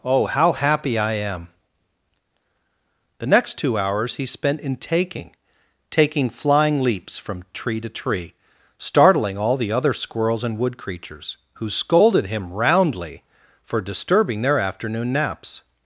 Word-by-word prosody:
Oh, 130 +1 +2
how 165 +4 +3
happy 145 -4 +1
I 110 0 0
am." 100 -5 -5 1.7
The - - -6
next - - +3
two 110 - 0
hours 105 +4 -1
he 135 - -4
spent 145 +3 -1
in 135 -3 -4
taking 175 +5 -3 0.6
taking 150 -4 +3
flying 145 +4 +2
leaps 115 -8 -1
from 90 -4 -9
tree 110 -2 -4
to 115 - -7
tree, 90 -5 -4 0.4
startling 100 -1 +5
all 115 +6 +1
the 110 -5 -2
other 145 +4 +2
squirrels 115 -2 -1
and 115 -3 -3
wood 125 +1 -2
creatures, 85 -8 -9 0.2
who 110 - -6
scolded 170 - +4
him 95 -4 -6
roundly 115 - +1 0.4
for 115 - -3
disturbing 110 - 0
their 145 +4 +3
afternoon 115 +3 -3
naps. 150 +2 -2
115 Hz, 140 wpm, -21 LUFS, 105-145 Hz, 1.7 s, startling